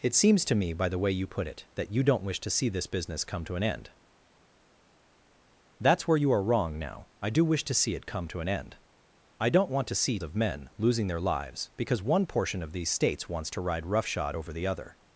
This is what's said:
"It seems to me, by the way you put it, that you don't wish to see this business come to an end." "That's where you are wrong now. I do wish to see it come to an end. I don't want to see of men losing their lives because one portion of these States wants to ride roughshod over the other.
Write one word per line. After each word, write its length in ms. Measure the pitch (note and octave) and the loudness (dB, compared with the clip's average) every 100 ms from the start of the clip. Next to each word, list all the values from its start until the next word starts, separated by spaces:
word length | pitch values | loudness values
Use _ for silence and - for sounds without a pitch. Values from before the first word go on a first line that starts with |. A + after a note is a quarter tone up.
"It 140 | B2 | 2
seems 280 | - G#3 G3+ | 6 6 6
to 100 | - | 4
me, 180 | A2 F2+ | 2 2
by 160 | E2 F#2 | 0 0
the 80 | F2+ | 2
way 140 | G2 | 2
you 160 | F#2+ F#2 | 2 -2
put 180 | - | -2
it, 220 | D#2+ - - | -4 -6 -10
that 160 | - F2 | -6 -2
you 100 | G#2+ | 2
don't 220 | C3+ A#2 | 4 2
wish 160 | F#2+ F#2 | 0 -4
to 100 | G#2 | -2
see 200 | - B2 | -2 0
this 180 | F#2 - | -2 -2
business 360 | F#2+ E2+ D#2 | -4 -4 -6
come 220 | - F2+ | -4 -6
to 100 | E2 | -4
an 60 | F2+ | -2
end." 300 | G#2+ A#1+ - _ _ _ _ _ _ _ _ _ _ _ _ _ _ _ _ _ _ _ | -2 -2 -10 _ _ _ _ _ _ _ _ _ _ _ _ _ _ _ _ _ _ _
"That's 300 | A#2+ F3 - | 2 4 4
where 80 | D#3 | 4
you 160 | C#3+ | 4
are 100 | A2+ | 4
wrong 360 | G2 A#2 E2 D#2 | 4 2 2 -2
now. 300 | C#2+ G1+ - _ | -8 -10 -18 _
I 80 | G#2 | 0
do 160 | B2 | 2
wish 180 | E3 D#3 - | 2 2 0
to 80 | |
see 200 | B2+ - | -2 0
it 120 | E2+ - | -2 -4
come 200 | G2 E2+ | -6 -4
to 120 | F2 | -4
an 80 | E2+ | -2
end. 300 | F#2+ C2+ - _ _ _ _ _ _ | -2 -4 -18 _ _ _ _ _ _
I 120 | A#2 | 4
don't 200 | D#3 F#3+ | 4 2
want 160 | C3+ C3 | -2 -2
to 120 | A2 | -2
see 180 | - G#2 | -2 -2
of 140 | D#2+ | -2
men 340 | F#2+ A2 C#2+ C2+ - | 0 0 -2 -10 0
losing 300 | A2+ A#2 G2 | 2 2 0
their 140 | E2+ | 0
lives 500 | F2+ D2 C#2 - - - | 0 0 -4 -10 -12 -6
because 260 | A#2+ A#2 | -2 -2
one 240 | G2+ F3+ F#3+ | 2 0 2
portion 340 | A#2+ F#2 F#2+ | -2 -2 -4
of 120 | D#2+ | -6
these 180 | F2+ E2+ | -4 -4
States 360 | - C3+ D2+ - | 0 0 0 -6
wants 220 | E2 D#2+ | -6 -4
to 120 | - | -4
ride 260 | F2+ E2 E2 | -2 -2 0
roughshod 500 | G#2+ - - D2 | 0 0 -4 -2
over 160 | D#2+ D#2+ | -4 -6
the 160 | D#2+ F#2 | -4 -2
other. 300 | F#2 - - _ | -4 -8 -18 _